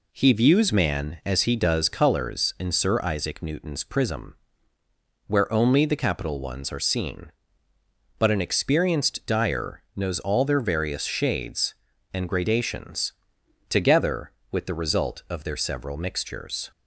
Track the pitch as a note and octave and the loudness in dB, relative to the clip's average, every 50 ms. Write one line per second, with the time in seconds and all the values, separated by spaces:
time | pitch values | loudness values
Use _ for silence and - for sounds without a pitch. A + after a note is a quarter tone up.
0 | _ _ _ - - C3+ A#2+ G#2 A#2 C#3 E3+ G#3 A3+ - A#2 G2+ E2+ D2+ C#2+ C#2+ | _ _ _ 4 4 4 6 6 6 6 6 6 4 4 4 2 2 2 2 0
1 | C#2+ D2+ E2 - _ G2 G2 - - B2 A#2+ - F2 E2+ D#2+ E2 D#2+ - - - | -2 -4 -6 -6 _ -2 0 0 2 0 0 2 2 2 2 2 0 -2 0 2
2 | - C#3+ F#2+ C#2+ B1+ A1+ G1+ - - - - _ F2+ F2+ F2 - - F#2+ G#2+ A#2 | 2 2 2 0 -2 -4 -4 -4 -6 -6 -4 _ -4 -2 -2 0 0 0 0 0
3 | - F2 D#2 D2+ - D#2 D2+ - F2 D#2+ D#2 - - D2+ D2 - - _ - C3+ | 0 -2 -4 -2 -4 -6 -6 -6 -6 -6 -6 -6 -8 -8 -8 -8 -10 _ -2 0
4 | C3+ G2 D#2 B1 G#1+ G1+ - _ _ _ _ _ _ _ _ _ _ _ _ _ | 0 0 -2 -6 -8 -14 -20 _ _ _ _ _ _ _ _ _ _ _ _ _
5 | _ _ _ _ _ - G#2 G2+ G2+ - A2 A2 A#2 B2 B2+ C#3+ D3+ D3 D3+ - | _ _ _ _ _ 0 2 2 2 4 2 4 4 6 6 4 4 2 0 0
6 | - G#2+ F2 - - D#2+ D2 C#2 C2 C2 B1+ C2+ C#2 - D#2 D2 - - - B2 | 0 -2 -2 -2 -2 -4 -4 -4 -4 -6 -6 -6 -6 -6 -6 -4 -2 -2 -2 -2
7 | F#2+ C#2+ G#1 G1+ - - _ _ _ _ _ _ _ _ _ _ _ _ _ _ | -2 -4 -6 -10 -14 -18 _ _ _ _ _ _ _ _ _ _ _ _ _ _
8 | _ _ _ _ A2+ G#2+ G#2+ G2+ F2 - - - - - C#3 D#3+ F#3 F#3 E3+ D3+ | _ _ _ _ 2 4 4 2 0 -2 -2 -4 0 2 2 4 4 2 2 2
9 | C3+ - - - _ - A2 A2 A2+ F#2+ C#2 A#1+ G#1 G1+ - - _ _ _ G2 | 0 -2 -6 -6 _ 0 0 2 2 0 0 -2 -4 -6 -10 -14 _ _ _ -4
10 | G2 F#2+ F2+ - - G2 G2+ A#2 C3+ C#3 D3 C#3 A#2+ G#2 E2+ D#2+ D#2 D2+ D2 - | -2 -2 -2 -4 -2 0 2 2 2 2 0 0 2 0 0 0 0 -2 -4 -4
11 | - - - - D3+ C3+ F#2+ C2+ A#1+ A#1 A#1 - - - - _ _ _ _ _ | -6 -6 -4 -2 0 0 0 -2 -6 -8 -6 -4 -6 -6 -6 _ _ _ _ _
12 | _ _ - F#2 F#2 E2+ F#2+ F2+ F2+ G#2+ A2 A#2+ A#2 - - - - - E2 - | _ _ -6 -4 -4 0 0 0 2 2 0 0 0 -2 -6 -10 -12 -10 -8 -6
13 | - - _ _ _ _ _ _ _ _ _ _ _ _ - G#2 F2+ C3 D3+ E3 | -6 -8 _ _ _ _ _ _ _ _ _ _ _ _ 0 2 4 4 4 4
14 | F#2+ D#2 C2 A1 - - _ _ _ _ - F#2 - - F2 D#2+ E2 D#2 G2+ F#2+ | 4 0 -2 -4 -8 -14 _ _ _ _ -4 -4 -2 -2 -4 -4 -2 0 0 0
15 | D2 B1+ - - _ _ F2 E2 D2+ D#2+ D2 - - - D2 B1+ C2 C#2 C#2+ D2+ | 0 0 -4 -10 _ _ -8 -8 -6 -8 -6 -4 -4 -4 -6 -6 -6 -8 -6 -6
16 | E2+ - - - - - - - G1+ - - - - - _ _ _ | -6 -6 -6 -6 -8 -8 -10 -10 -8 -8 -8 -8 -8 -12 _ _ _